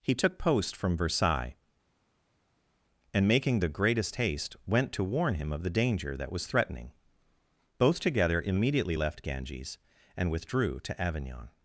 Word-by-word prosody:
He - - +1
took - - +1
post - - +1
from 90 -2 -1
Versailles, 65 -7 +1 1.6
and 100 -1 +4
making 120 0 +4
the 85 - +1
greatest 105 +6 +1
haste, 105 - -2
went 120 +6 +2
to 100 - -2
warn 125 - 0
him 75 0 -5
of 75 +2 -5
the 90 - -2
danger 95 - 0
that - - -8
was - - -4
threatening; - - -1 0.9
both 135 +8 +5
together 85 - +2
immediately 100 - +1
left 75 -1 -3
Ganges, 65 -1 -7 0.4
and 90 -2 -1
withdrew 100 +9 -1
to - - -8
Avignon. 65 -8 -5
90 Hz, 150 wpm, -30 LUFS, 75-115 Hz, 1.6 s, both